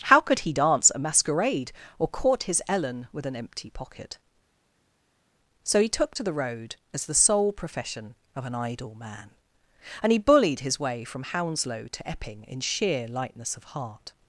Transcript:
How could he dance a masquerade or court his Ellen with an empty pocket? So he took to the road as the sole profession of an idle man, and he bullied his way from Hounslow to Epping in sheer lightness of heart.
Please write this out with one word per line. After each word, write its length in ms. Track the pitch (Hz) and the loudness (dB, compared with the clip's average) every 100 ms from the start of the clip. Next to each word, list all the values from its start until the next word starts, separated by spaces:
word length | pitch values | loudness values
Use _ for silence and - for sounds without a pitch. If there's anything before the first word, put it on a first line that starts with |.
How 160 | - 285 | 8 6
could 200 | - 269 | 8 0
he 140 | 175 | 0
dance 400 | 139 151 139 - | 2 4 6 4
a 40 | 127 | 2
masquerade 720 | 151 151 - 151 233 175 123 - - - | 0 0 2 0 0 -2 -6 -12 -20 -4
or 80 | 160 | -4
court 380 | - 262 262 | 2 2 2
his 180 | - 170 - | 0 -2 0
Ellen 380 | 196 135 123 120 | -2 0 -6 -8
with 140 | 151 139 | -8 -6
an 100 | 123 | -8
empty 320 | 117 - 110 | -10 -12 -12
pocket? 500 | - - - - - _ _ _ _ _ _ _ _ _ _ _ _ _ _ | -12 -12 -14 -16 -16 _ _ _ _ _ _ _ _ _ _ _ _ _ _
So 160 | - 208 | 2 2
he 80 | 220 | 4
took 280 | - 302 | 2 -2
to 100 | - | 0
the 100 | 202 | -4
road 440 | 147 127 117 113 - _ | -2 -4 -6 -12 -16 _
as 120 | 139 | -10
the 100 | - | -2
sole 380 | 156 - 208 208 | 2 4 4 2
profession 640 | 202 165 - - 117 107 120 _ | 0 -8 -6 -8 -10 -12 -18 _
of 100 | - | -10
an 100 | 127 | -6
idle 400 | 120 120 120 113 | -4 -4 -6 -12
man, 360 | 110 113 107 104 _ _ _ _ _ - - | -12 -14 -14 -16 _ _ _ _ _ -18 -2
and 100 | 220 | 4
he 60 | 226 | 4
bullied 420 | 208 294 196 131 | 8 8 8 0
his 180 | 135 - | -4 -2
way 260 | 139 120 | -2 -4
from 180 | 117 131 | -8 -10
Hounslow 680 | - 175 170 156 131 113 113 | -6 -4 -2 -4 -4 -6 -10
to 160 | - - | -10 -10
Epping 360 | 160 - 107 | -8 -8 -12
in 160 | 107 131 | -12 -6
sheer 480 | - - 202 139 117 | -4 0 0 0 -2
lightness 480 | 123 131 - 117 - | -6 -6 -8 -10 -10
of 80 | |
heart. 480 | - 151 120 107 - _ | -10 -10 -10 -12 -20 _